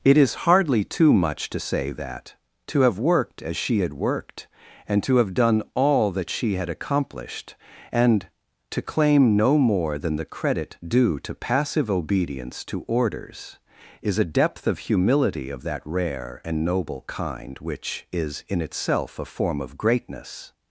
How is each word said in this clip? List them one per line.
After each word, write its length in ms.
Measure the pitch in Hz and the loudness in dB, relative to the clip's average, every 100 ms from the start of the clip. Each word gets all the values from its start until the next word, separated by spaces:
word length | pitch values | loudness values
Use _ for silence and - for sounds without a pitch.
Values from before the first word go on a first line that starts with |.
It 140 | 135 139 | 6 6
is 320 | 135 - - | 6 2 2
hardly 340 | 185 165 117 | 2 4 0
too 300 | 98 - 156 | -2 4 6
much 340 | 110 82 73 - | 6 4 -2 -6
to 80 | 87 | -6
say 320 | - 82 69 | -4 -2 -2
that, 420 | 67 67 60 - _ _ _ - | -6 -8 -10 -14 _ _ _ -4
to 140 | 139 | 2
have 160 | 131 95 | 2 2
worked 460 | 135 175 117 - | 0 0 -2 -6
as 120 | 78 | -6
she 260 | 82 - 110 | -6 0 0
had 120 | 87 | 0
worked, 540 | 71 107 143 - - - _ - - - | -2 -4 -4 -8 -20 -20 _ -20 -20 0
and 160 | 104 | 0
to 140 | - 127 | 4 4
have 180 | 104 | 4
done 260 | 92 117 110 - | 2 2 2 0
all 340 | 127 139 139 107 | 0 2 2 2
that 160 | 92 87 | -2 -4
she 280 | - 113 | -2 -2
had 140 | 92 85 | -2 -4
accomplished, 840 | 80 - 143 139 64 58 - - - - - - | -6 -2 -2 -2 -8 -10 -12 -14 -20 -20 -20 -4
and 360 | 120 123 107 - _ _ _ _ | 2 4 4 0 _ _ _ _
to 100 | - | -6
claim 560 | - - 151 147 127 104 | -2 0 4 6 6 6
no 220 | 113 151 | 4 4
more 400 | 123 98 80 73 | 4 2 0 -2
than 160 | 80 | -2
the 100 | 78 | -2
credit 520 | 78 - 147 104 78 - | -4 -4 -2 -2 -4 -10
due 340 | 85 120 117 71 | 0 2 4 0
to 160 | - | -6
passive 560 | - - 127 147 165 110 | -10 -2 -2 0 -2 0
obedience 760 | 95 78 98 82 67 62 - | -2 0 0 0 -4 -8 -10
to 160 | - 92 - | -8 -8 -2
orders, 720 | 120 113 62 50 - - - _ _ - - | -2 -2 -4 -12 -16 -18 -20 _ _ -20 -6
is 160 | 104 95 | -2 0
a 80 | |
depth 400 | 87 131 156 - | 2 2 0 0
of 140 | - 90 | -4 -4
humility 720 | - 98 98 143 120 76 65 | 0 2 2 2 0 -2 -8
of 100 | 67 | -8
that 220 | 78 73 | -6 -6
rare 560 | 76 87 87 67 62 64 | -4 -2 -2 -4 -8 -10
and 220 | 85 80 | -6 -2
noble 380 | 85 92 80 67 | 0 -2 -4 -8
kind 540 | - - 82 60 58 67 | -10 -6 -6 -6 -12 -10
which 480 | 78 73 - - _ | -8 -6 -8 -10 _
is 320 | 90 78 71 - | -4 -4 -6 -4
in 120 | 92 | -2
itself 600 | 78 - - 123 67 - | -2 -4 -2 -2 -2 -8
a 60 | |
form 360 | 71 - 95 73 | -10 -4 -2 -2
of 160 | 65 69 | -6 -2
greatness. 760 | 107 123 - 64 - - - _ _ | 2 2 -2 -14 -12 -16 -18 _ _